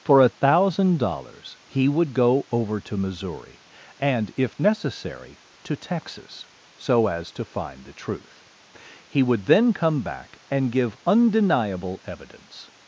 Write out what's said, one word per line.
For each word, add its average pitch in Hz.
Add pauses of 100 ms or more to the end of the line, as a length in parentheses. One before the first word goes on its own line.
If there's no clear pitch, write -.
For 139
a 127
thousand 175
dollars 69 (100)
he 135
would 147
go 123
over 107
to -
Missouri, 90 (380)
and, 123
if 131
necessary 127 (240)
to 151
Texas, - (300)
so 117
as 85
to 120
find 69
the 69
truth. - (640)
He 139
would 117
then 220
come 156
back 69 (120)
and 135
give 120
undeniable 156
evidence. - (160)